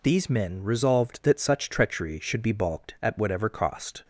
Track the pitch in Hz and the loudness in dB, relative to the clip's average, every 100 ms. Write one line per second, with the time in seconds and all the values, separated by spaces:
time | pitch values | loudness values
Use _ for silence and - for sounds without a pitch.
0 | 143 185 - 123 92 92 98 117 131 127 | 4 2 2 0 0 -4 -2 0 4 4
1 | 120 - 143 - - 143 - - 117 - | 2 0 2 2 2 0 -2 2 2 2
2 | 80 78 - 117 113 101 90 80 - - | -6 -6 -4 -2 0 0 0 -2 -10 -4
3 | - 104 104 92 107 - 85 - - - | -4 -2 -2 0 -2 0 -2 -2 -14 -14